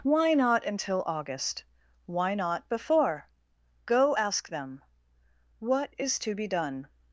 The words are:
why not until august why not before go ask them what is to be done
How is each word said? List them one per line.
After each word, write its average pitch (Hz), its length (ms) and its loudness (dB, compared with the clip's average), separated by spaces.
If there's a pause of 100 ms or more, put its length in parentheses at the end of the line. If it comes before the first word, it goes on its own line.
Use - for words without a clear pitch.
why 311 300 4
not 247 320 4
until 196 400 -2
august 143 580 -6 (440)
why 180 260 -2
not 175 360 -2
before 233 600 2 (560)
go 233 320 4
ask 208 320 -2
them 139 340 -8 (760)
what 262 400 -2
is 269 220 -4
to 208 160 -4
be 214 100 -4
done 147 400 -4 (260)